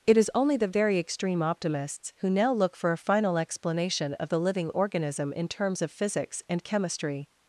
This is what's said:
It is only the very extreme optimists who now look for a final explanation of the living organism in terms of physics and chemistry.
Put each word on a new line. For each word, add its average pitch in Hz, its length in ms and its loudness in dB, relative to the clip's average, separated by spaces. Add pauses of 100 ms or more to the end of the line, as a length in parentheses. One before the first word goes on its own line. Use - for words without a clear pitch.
It 220 100 8
is 220 180 4
only 277 220 2
the 220 100 0
very 208 300 2
extreme 180 460 -2
optimists 156 760 -4
who 190 120 0
now 214 240 4
look 190 220 2
for 170 160 0
a 165 60 0
final 196 400 2
explanation 165 760 -2
of - 160 -6
the 170 100 2
living 180 300 0
organism 156 640 -2
in 170 140 -2
terms 190 340 -2
of 156 100 -4
physics - 560 -4
and 175 160 -4
chemistry. 160 680 -4 (200)